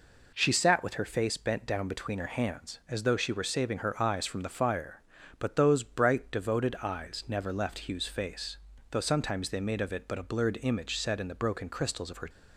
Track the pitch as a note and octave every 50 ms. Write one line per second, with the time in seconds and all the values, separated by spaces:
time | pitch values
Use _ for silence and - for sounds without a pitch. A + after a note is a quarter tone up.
0 | - - - - - - - - - C3+ B2 - - F3 F3+ - - - - -
1 | G#2 - - A#2+ A2+ A2 - - - A2 A2 - - - G#2+ G2 G2 F#2 F#2+ -
2 | - - G#2 F#2+ E2+ E2 - - B2 G2+ D#2+ - - - - - _ - A#2+ A2
3 | G#2+ B2 A#2+ G#2+ - - G#2+ G2 F#2+ - - C#3+ C3 A2+ A2 F#2 - G#2+ G2 -
4 | A2+ A2+ G#2 F2+ E2+ - - G2 F2+ F2+ - - B2+ B2 A2 F2 D#2 D2+ - -
5 | _ _ - - - - - _ - A2+ - - C#3+ D3 D3 C3+ A#2 - - -
6 | A#2+ A#2+ C3+ B2+ - - - G#2+ F#2 A2 A2+ A#2 A#2+ B2+ - - - G2+ F#2 E2
7 | D#2+ E2 - - - - G#2+ G2+ G2 F#2+ F#2 G2+ G#2 - - - - - F#2+ F2
8 | - - - - G2+ E2+ - - - - - - - - - - - - - A2
9 | - - D3+ D3+ - - G#2 F#2+ F2+ - - F#2+ G2 G#2+ A2 G#2 G#2 F2 F#2 F2
10 | - - G#2 F#2+ F2+ - A2+ A2+ A#2 A2+ G#2 - - C3 A#2+ G#2 - - - -
11 | - A#2+ G#2+ G2+ G2 F2 F2 - A2+ A2+ G2+ - F#2+ F2 - - D3+ - - -
12 | F2+ E2+ F2 - - E2+ - - - - -